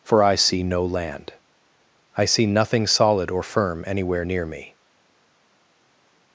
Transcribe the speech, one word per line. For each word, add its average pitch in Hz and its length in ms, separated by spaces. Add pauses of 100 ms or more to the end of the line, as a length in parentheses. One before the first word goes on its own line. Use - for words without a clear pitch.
For 107 200
I 101 120
see 92 280
no 90 200
land. 87 500 (840)
I 104 80
see 113 200
nothing 107 420
solid 104 440
or 90 120
firm 87 440
anywhere 90 380
near 87 220
me. 78 320 (1600)